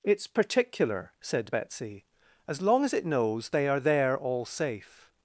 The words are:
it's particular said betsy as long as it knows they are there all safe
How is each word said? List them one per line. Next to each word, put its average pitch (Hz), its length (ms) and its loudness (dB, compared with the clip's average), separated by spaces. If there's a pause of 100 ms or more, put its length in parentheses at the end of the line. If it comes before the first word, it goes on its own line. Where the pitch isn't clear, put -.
it's 208 240 2
particular 151 920 0
said - 320 -4
betsy 107 540 -6 (440)
as 151 140 -6
long 240 220 4
as 269 100 -2
it 202 120 -2
knows 117 440 0
they 143 180 0
are 139 120 2
there 135 380 2
all 123 280 -2
safe - 640 -8 (160)